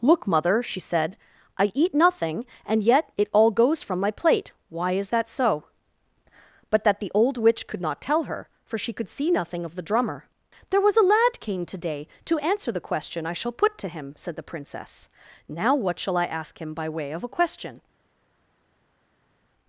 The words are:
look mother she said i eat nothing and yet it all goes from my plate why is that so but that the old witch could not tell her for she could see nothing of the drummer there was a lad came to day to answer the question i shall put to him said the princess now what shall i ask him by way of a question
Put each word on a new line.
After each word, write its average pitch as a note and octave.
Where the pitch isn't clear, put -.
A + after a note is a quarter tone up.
look B3+
mother F#3
she -
said E3
i G3+
eat D#4+
nothing B3+
and A3
yet A#3+
it G#3
all A3
goes B3
from F3+
my G3+
plate A#3+
why F3
is G3
that A3+
so F#3+
but G#3+
that G3+
the G3+
old A#3+
witch A3+
could F3+
not D#3
tell D#4
her D3
for -
she A3
could -
see D4+
nothing F3
of E3
the F3+
drummer F#3+
there G4
was G4+
a A4
lad A4+
came F#3
to -
day D#3
to E4
answer D#4+
the F3+
question D#3+
i F3+
shall A#3+
put -
to F3
him C#3+
said D#3+
the D#3
princess -
now F#3+
what F#3+
shall F3+
i F3
ask -
him D#3
by D#3+
way D#3
of E3
a A#3+
question G3+